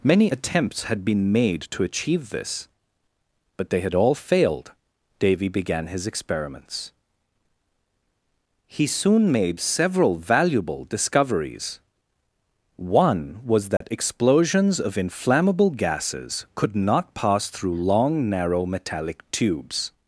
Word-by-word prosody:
Many 195 - +6
attempts 165 +5 -1
had 105 -5 -4
been 100 -2 +1
made 100 -10 +2
to - - -3
achieve 155 - -2
this, - - -6 0.9
but - - -6
they - - 0
had - - -4
all - - +4
failed, 60 - +1 0.5
Davy 95 0 +2
began 85 -4 -3
his 95 +3 -6
experiments. 75 -9 -6 1.8
He 150 - -1
soon 200 - +4
made 85 -1 0
several 170 - +2
valuable 115 - +1
discoveries. - - -1 1.0
One 90 -1 +1
was 110 -4 +1
that - - -2
explosions 170 +9 +3
of 100 - -4
inflammable 160 - +2
gases 65 - -3
could 105 - -2
not 105 - 0
pass 100 -1 0
through 90 -3 -4
long 110 - +1
narrow 90 -2 -1
metallic 85 -3 -7
tubes. - - -2
105 Hz, 115 wpm, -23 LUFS, -, 1.8 s, Many